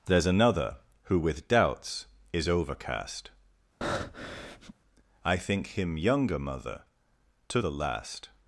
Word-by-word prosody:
There's 90 -1 +6
another 110 +6 +4 0.3
who 90 - +2
with 80 -1 -2
doubts - - +3 0.3
Is 85 0 0
overcast; 85 -5 -2 2.0
I 90 +1 +5
think 100 +3 -3
him 85 -4 -1
younger 125 - +3
mother 70 -2 -7 0.6
To - - +2
the - - +2
last. 75 +1 -5
85 Hz, 105 wpm, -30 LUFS, 80-100 Hz, 2.0 s, There's